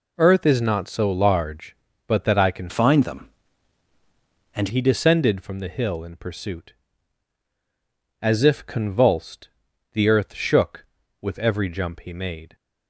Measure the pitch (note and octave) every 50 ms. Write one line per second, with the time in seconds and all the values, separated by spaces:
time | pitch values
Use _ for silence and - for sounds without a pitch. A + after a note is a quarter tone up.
0 | _ _ _ - D#3+ F3 F#3 F#3 - D#3 C3+ A#2+ A#2 A2+ G#2+ G2+ - - - -
1 | G#2+ G2+ F#2 F2+ G2 G2+ F#2+ F2 D#2+ D#2 D#2 D#2 - - _ _ _ _ _ _
2 | _ _ A2+ - - A2 G2+ G2+ F#2+ F#2+ - - F#2 E2+ - - A#2 B2+ D3+ D3+
3 | B2+ - C2+ - - - _ _ _ _ _ _ _ _ _ _ _ _ _ _
4 | _ _ _ _ _ _ _ _ _ _ _ G#2 G#2 G2 A2 B2+ A#2+ C3 A#2+ -
5 | - D#3+ E3+ E3+ C#3+ A#2+ G2 F#2 - - G2 G2 F#2+ F2 - - B2 G#2 F2 D#2+
6 | E2 E2+ E2+ _ - F2+ E2+ - - A2 F2+ E2 _ - _ _ _ _ _ _
7 | _ _ _ _ _ _ _ _ _ _ _ _ _ _ _ _ _ _ _ _
8 | _ _ _ _ - A2 A2 G#2+ B2+ D3+ C#3+ - - - - A2+ A2 G#2 F#2+ G#2
9 | B2+ A2+ F2 D#2+ - - - _ - _ _ _ _ _ _ _ _ _ _ A2
10 | G#2 G#2 A2 G#2+ F#2+ _ - - - - - C3 F2+ - - - _ _ _ _
11 | _ _ _ _ - G2 F2+ - G#2+ A#2 G2+ G#2 G2+ F#2 E2+ F#2+ F#2 E2+ E2+ -
12 | - F2+ E2+ F2+ F#2+ F#2 E2+ D#2+ D#2+ - - _ _ _ _ _ _